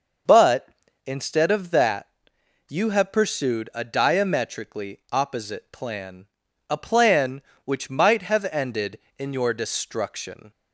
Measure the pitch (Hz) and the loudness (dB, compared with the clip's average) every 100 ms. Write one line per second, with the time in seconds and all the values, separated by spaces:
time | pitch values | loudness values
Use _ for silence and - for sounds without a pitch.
0 | _ _ - 226 160 127 _ _ _ _ | _ _ 6 8 8 2 _ _ _ _
1 | - 135 - 156 165 208 180 165 117 101 | -10 -8 -4 0 0 0 0 2 2 0
2 | - _ _ _ _ _ _ 147 220 202 | -10 _ _ _ _ _ _ -4 0 0
3 | 196 214 208 - 135 113 110 117 117 127 | 0 0 0 0 -2 -2 -6 -8 -4 0
4 | 127 180 196 151 117 - 107 107 101 - | 2 2 0 -2 -4 -8 -12 -10 -10 -12
5 | _ 127 139 123 104 98 _ - 123 104 | _ -4 -2 -6 -8 -12 _ -12 -10 -8
6 | 95 92 95 _ _ _ _ 151 - 233 | -10 -16 -20 _ _ _ _ -8 0 2
7 | 233 165 131 135 _ _ - 135 - 135 | 4 4 0 -6 _ _ -6 -6 -4 2
8 | 185 226 180 214 196 156 131 107 101 107 | 2 2 -2 -2 -2 -4 -4 -4 -6 -8
9 | _ _ 139 131 123 113 110 - - 117 | _ _ -6 -2 -2 -2 -4 -6 -6 -6
10 | 101 - - - 107 _ _ | -6 -8 -14 -14 -20 _ _